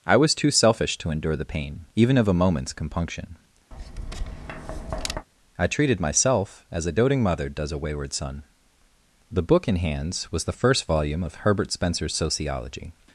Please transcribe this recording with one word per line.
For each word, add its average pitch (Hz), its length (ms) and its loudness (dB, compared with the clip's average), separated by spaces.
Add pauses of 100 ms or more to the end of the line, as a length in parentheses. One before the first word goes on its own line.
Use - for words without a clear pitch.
I 92 140 6
was 151 160 6
too - 160 2
selfish - 500 4
to 85 120 -4
endure 78 240 0
the 71 100 -4
pain 73 400 -8 (100)
even 120 220 6
of 113 100 4
a 98 60 4
moment's 87 400 2
compunction. - 640 -6 (2250)
I 90 100 2
treated 131 320 2
myself 98 720 0
as 82 140 -4
a 85 80 -2
doting 127 320 2
mother 73 240 2
does 73 240 -6
a 76 60 -4
wayward 71 360 -6
son 71 300 -8 (880)
The 92 100 0
book 165 260 2
in 92 100 0
hands 80 540 -4
was 82 120 -4
the - 160 -6
first - 260 2
volume 76 380 0
of - 220 -8
Herbert 104 260 0
Spencer's 85 420 -2
Sociology. 73 800 -6 (220)